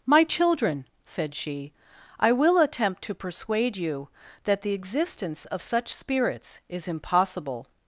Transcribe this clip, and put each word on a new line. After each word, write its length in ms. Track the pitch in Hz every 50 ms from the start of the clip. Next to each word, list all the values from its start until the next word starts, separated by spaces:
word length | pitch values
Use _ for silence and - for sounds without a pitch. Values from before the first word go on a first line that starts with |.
| _
'My 180 | - 285 311 330
children,' 600 | 320 - - 349 339 339 - 247 180 147 143 131 _ _ _ _
said 280 | - - - 156 151 143
she, 380 | - - 156 143 143 139 147 _ _ _ _ - - - - - -
'I 140 | - 226 247
will 260 | 247 294 330 359 370
attempt 420 | 311 285 - - 233 196 185 - -
to 120 | - 190
persuade 640 | _ - 185 170 - - - 214 214 240 247 202
you 320 | 190 175 160 147 139 139 - _ _ - - - _ _
that 180 | - 202 202
the 120 | - 202 202
existence 720 | 190 185 185 208 285 339 349 - - 202 165 156 - -
of 180 | - - 175
such 340 | - - - 233 240 - -
spirits 640 | - - - 269 262 247 185 120 117 - - - - _ _
is 200 | 180 180 - 180
impossible. 800 | 165 156 - - 180 180 190 190 - 180 151 139 127 117 135 _ _ _ _